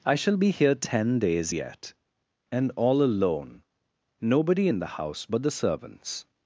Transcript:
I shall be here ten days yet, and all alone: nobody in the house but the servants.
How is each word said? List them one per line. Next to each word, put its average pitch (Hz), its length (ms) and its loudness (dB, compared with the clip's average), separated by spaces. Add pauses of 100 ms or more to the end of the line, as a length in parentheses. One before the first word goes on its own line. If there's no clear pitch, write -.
I 139 120 2
shall 202 200 0
be 196 140 4
here 143 240 4
ten 123 460 0
days 85 340 0
yet, 67 420 -8 (600)
and 131 240 0
all 135 260 2
alone: 90 600 0 (580)
nobody 160 480 2
in 131 100 0
the 85 240 -6
house 76 240 -8
but 113 160 -2
the 90 80 -2
servants. - 800 -6 (180)